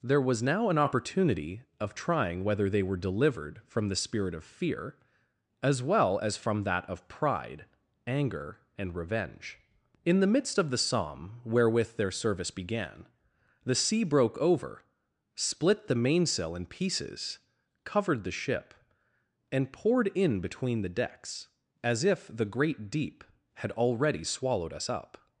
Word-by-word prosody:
There 140 +4 +4
was 130 -3 +1
now 165 - +3
an 155 - +3
opportunity 140 - +1 0.2
of 105 0 -4
trying 95 - -1
whether 105 0 +2
they 100 +1 +2
were 95 0 -1
delivered 115 - 0
from 115 -4 -2
the 95 - -2
spirit 95 -1 -1
of 80 -1 -10
fear, - - -5 0.6
as 135 -1 +2
well 205 - +4
as 105 -1 -1
from 105 -1 -1
that 90 -3 -1
of - - -9
pride, - - -3 0.4
anger, 135 -1 -3 0.2
and 90 -3 -6
revenge. 90 +4 -5 0.4
In 175 +3 +5
the 190 - +6
midst 265 +5 +2
of 180 -9 +3
the 125 - 0
psalm 95 - -1
wherewith 115 -1 +3
their 95 - +1
service 95 -2 -1
began, 95 +2 -6 0.6
the 130 +1 +1
sea 220 - +4
broke 145 - +3
over, 175 -2 +2 0.5
split 210 +7 +2
the 130 - +2
mainsail 120 - +2
in 90 0 -7
pieces, 185 - -3 0.5
covered 180 - +1
the 90 - -5
ship, - - -3 0.8
and 135 0 0
poured 235 - +3
in 175 - +3
between 120 +5 -3
the 90 - -4
decks 90 - -5 0.3
as 120 +4 +1
if 195 -2 +2
the 115 0 -2
great 120 0 -1
deep 150 +5 -4 0.3
had - - -5
already 125 +6 +1
swallowed 125 -11 -1
us - - -5
up. - - -7
120 Hz, 150 wpm, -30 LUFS, 100-155 Hz, 0.8 s, the